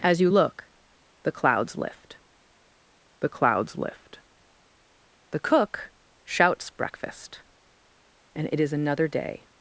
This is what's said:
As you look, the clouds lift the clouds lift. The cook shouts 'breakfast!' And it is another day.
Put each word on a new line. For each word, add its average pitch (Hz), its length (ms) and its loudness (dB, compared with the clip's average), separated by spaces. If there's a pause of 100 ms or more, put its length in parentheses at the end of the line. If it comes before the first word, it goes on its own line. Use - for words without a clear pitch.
As 175 160 4
you 180 120 4
look, 180 400 2 (540)
the - 100 -2
clouds 113 440 2
lift - 420 -10 (1000)
the 147 100 -2
clouds 110 460 0
lift. - 440 -10 (1080)
The 156 100 -4
cook - 500 0 (320)
shouts - 480 0
'breakfast!' - 720 -12 (920)
And 156 200 -6
it 151 80 -2
is 143 100 0
another 147 380 0
day. - 380 -6 (140)